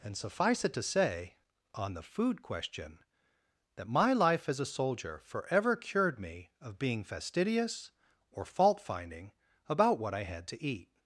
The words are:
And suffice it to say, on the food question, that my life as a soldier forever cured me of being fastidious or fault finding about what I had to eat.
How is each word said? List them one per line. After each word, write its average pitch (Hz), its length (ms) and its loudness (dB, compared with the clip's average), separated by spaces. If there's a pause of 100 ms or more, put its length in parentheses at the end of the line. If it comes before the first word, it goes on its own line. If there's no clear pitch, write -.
And 101 140 -8
suffice 196 480 2
it - 80 0
to 117 100 -2
say, 90 540 0 (360)
on 98 200 -4
the 82 80 -6
food 226 400 0
question, 82 580 -8 (760)
that 95 120 -10
my 170 260 4
life 165 360 4
as 135 100 -2
a 139 60 0
soldier 120 540 -2
forever 208 560 0
cured 190 440 -2
me 87 300 -10 (100)
of 107 200 -12
being 120 240 0
fastidious 220 880 -2 (400)
or 98 140 -8
fault 196 360 4
finding 87 500 -8 (360)
about 190 320 4
what 107 140 -2
I 101 100 -2
had 87 260 -8
to - 140 -10
eat. 131 280 -4 (140)